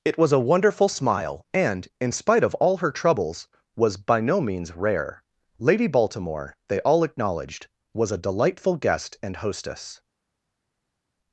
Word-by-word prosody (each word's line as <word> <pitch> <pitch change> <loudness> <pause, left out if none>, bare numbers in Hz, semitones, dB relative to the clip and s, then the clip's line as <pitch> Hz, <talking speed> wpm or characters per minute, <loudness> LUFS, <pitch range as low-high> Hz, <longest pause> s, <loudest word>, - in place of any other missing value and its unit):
It - - 0
was 160 -2 +4
a 140 - +7
wonderful 200 - +4
smile, 130 -9 -2
and, 150 - 0
in 125 -1 -1
spite 220 - +3
of - - +1
all 190 +1 +3
her 180 - -1
troubles, 145 - 0 0.3
was 110 -4 +1
by 115 +4 +2
no 110 - +1
means 90 -5 -5
rare. 105 +5 -2 0.4
Lady 230 +3 +3
Baltimore, 80 - -1
they - - -1
all 165 +1 +4
acknowledged, 105 - -4 0.3
was 110 0 -1
a 85 - -6
delightful 175 - 0
guest - - -2
and - - -8
hostess. - - -8
120 Hz, 150 wpm, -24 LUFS, -, 0.4 s, a